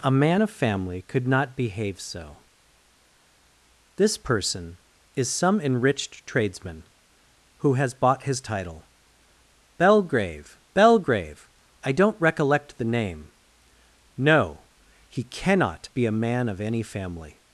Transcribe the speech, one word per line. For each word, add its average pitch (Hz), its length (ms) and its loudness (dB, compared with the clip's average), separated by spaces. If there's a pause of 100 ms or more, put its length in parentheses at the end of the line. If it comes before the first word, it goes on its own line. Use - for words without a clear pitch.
A 135 80 0
man 156 300 4
of 214 100 0
family 95 520 -4
could 127 260 -4
not 131 300 -2
behave 101 420 -6
so. 78 380 -16 (1600)
This 208 180 2
person 90 640 -4 (360)
is 127 160 -2
some 190 300 0
enriched 131 680 -2
tradesman, 92 580 -4 (760)
who 143 160 2
has 127 200 -2
bought 131 280 0
his 135 180 -4
title. 87 460 -10 (920)
Belgrave! 143 800 2 (140)
Belgrave! 160 760 4 (340)
I 139 80 -2
don't 196 260 2
recollect 151 600 0
the 117 80 -4
name. 98 460 -4 (840)
No; 123 440 2 (460)
he - 160 -10
cannot 151 720 -2
be 120 120 0
a 110 60 0
man 117 360 -2
of 98 140 -6
any 113 200 -4
family.' 87 600 -10 (120)